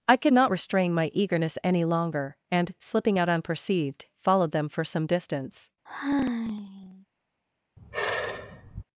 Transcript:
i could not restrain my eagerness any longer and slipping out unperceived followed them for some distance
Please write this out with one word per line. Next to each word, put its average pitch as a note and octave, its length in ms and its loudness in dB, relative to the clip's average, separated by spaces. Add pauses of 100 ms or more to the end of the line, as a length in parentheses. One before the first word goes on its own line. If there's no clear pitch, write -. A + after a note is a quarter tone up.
i B3 100 8
could D4 160 4
not B3+ 200 6
restrain F#3 440 2
my D#3+ 220 0
eagerness E3+ 500 0
any F3+ 200 2
longer E3 520 -2 (140)
and F3 280 0
slipping G#3+ 400 0
out F3 120 2
unperceived E3 800 -2 (100)
followed F#3 340 2
them D3+ 180 0
for E3 140 -4
some D#3+ 240 -2
distance E3+ 640 -4 (3250)